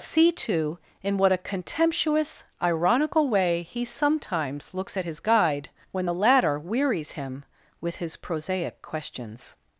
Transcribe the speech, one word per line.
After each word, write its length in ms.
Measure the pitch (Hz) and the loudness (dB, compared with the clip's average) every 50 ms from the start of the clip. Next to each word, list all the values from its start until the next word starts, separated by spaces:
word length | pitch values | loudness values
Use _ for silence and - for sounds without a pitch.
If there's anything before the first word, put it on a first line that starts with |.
| - | -14
See, 280 | - - 320 330 339 | -2 2 4 4 4
too, 480 | 339 - - - 190 160 156 151 170 - _ _ _ _ - | 4 0 -2 0 0 0 0 0 -4 -6 _ _ _ _ -4
in 160 | 202 202 190 | -2 2 4
what 120 | 196 190 | 4 4
a 60 | 185 | 4
contemptuous, 1040 | 180 _ - 208 185 175 - - - 320 330 320 - - 320 302 311 302 - - - - _ _ _ | 2 _ -6 -6 -4 -4 -6 0 2 2 2 2 0 0 0 0 0 0 -2 -6 -14 -16 _ _ _
ironical 680 | 175 175 170 160 170 180 220 269 302 302 - 320 302 | 0 0 2 2 4 4 4 4 2 2 2 2 2
way 340 | 262 226 196 185 175 170 170 | 4 2 2 4 4 2 0
he 240 | 175 - - 240 240 | -2 -4 -4 -4 -4
sometimes 880 | - - - 302 294 311 302 - - 190 165 151 135 139 147 - - - | -4 -2 0 2 2 2 0 -2 -2 -2 -2 -2 -2 -4 -6 -8 -6 -6
looks 240 | 185 190 - - | -6 -6 -4 -4
at 80 | 196 | -4
his 160 | 175 175 156 - | -4 -4 -6 -4
guide 520 | - 208 233 220 185 160 147 143 143 - _ _ - _ | 0 2 4 4 4 2 0 -2 -6 -10 _ _ -20 _
when 160 | - 185 185 | -4 -2 -2
the 100 | 175 175 | 0 0
latter 460 | 175 196 233 269 262 208 156 143 147 | 2 4 4 4 4 4 2 0 0
wearies 520 | 151 175 220 262 285 285 220 165 151 - | -2 -2 -2 0 2 2 0 -2 -4 -6
him 340 | - 165 139 135 127 139 - _ _ _ _ _ _ _ | -6 -6 -6 -6 -6 -8 -12 _ _ _ _ _ _ _
with 160 | - 170 165 | -6 -6 -4
his 220 | - 180 160 - | -4 -6 -6 -6
prosaic 640 | - - - 170 156 - - 185 185 165 120 - _ | -10 -6 -4 -4 -4 -2 -2 -2 -2 -2 -4 -6 _
questions. 760 | - - - 156 - - - - 120 107 110 123 - - - _ _ _ _ | -12 -8 -8 -6 -6 -8 -10 -8 -8 -8 -10 -12 -14 -16 -18 _ _ _ _